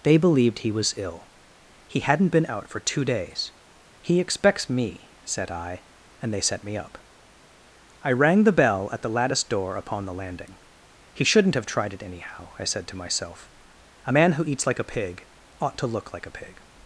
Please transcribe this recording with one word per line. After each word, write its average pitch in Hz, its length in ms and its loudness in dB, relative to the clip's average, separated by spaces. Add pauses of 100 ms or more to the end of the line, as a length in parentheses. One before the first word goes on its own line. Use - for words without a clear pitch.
They 151 140 8
believed 139 420 4
he 113 120 -2
was 107 260 -2
ill; 87 300 -10 (600)
he - 120 -4
hadn't 156 300 4
been 160 180 4
out 107 200 -6
for - 120 -8
two - 260 -2
days. 110 460 -4 (500)
"He 175 180 2
expects - 500 0
me," 123 540 -4
said - 280 -6
I, 87 320 -8 (380)
and 113 120 -4
they 98 80 -2
set - 220 -2
me 104 140 -6
up. - 200 -10 (1040)
I 143 80 0
rang 151 320 6
the 214 80 8
bell 113 400 4
at 113 120 -8
the 120 60 -4
lattice 120 340 0
door 95 320 -2
upon 101 300 -6
the 92 80 -8
landing. 92 440 -12 (560)
"He - 100 -2
shouldn't 190 320 4
have 113 100 -2
tried 104 280 -4
it, 95 80 -14
anyhow," 90 560 -14
I - 60 -8
said 95 240 -4
to - 80 -14
myself. 90 560 -8 (560)
"A 127 60 0
man 160 220 4
who 151 120 -2
eats 147 240 -2
like 127 120 0
a 113 60 -4
pig 92 420 -8 (340)
ought 143 180 -4
to 135 80 -4
look 113 260 -6
like 90 140 -12
a - 40 -16
pig." - 300 -18 (240)